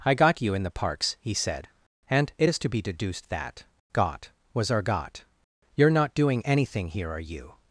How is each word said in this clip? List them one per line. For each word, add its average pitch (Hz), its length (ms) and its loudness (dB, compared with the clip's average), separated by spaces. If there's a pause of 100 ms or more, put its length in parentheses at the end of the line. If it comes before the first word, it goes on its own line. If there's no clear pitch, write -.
"I 139 100 2
got 156 280 4
you 104 120 0
in 98 100 -2
the 90 80 -4
parks," - 480 -4
he 110 140 -6
said; 78 340 -4 (420)
and 143 280 0
it 160 120 4
is 170 120 0
to 131 100 -2
be 110 120 -2
deduced 95 480 -6
that - 360 -8 (280)
"got" - 380 -2 (220)
was 113 180 0
argot. 98 540 -2 (500)
"You're 147 160 6
not 151 240 2
doing 139 300 2
anything 127 440 0
here, 82 220 -6
are 80 80 -6
you?" 80 380 -12 (140)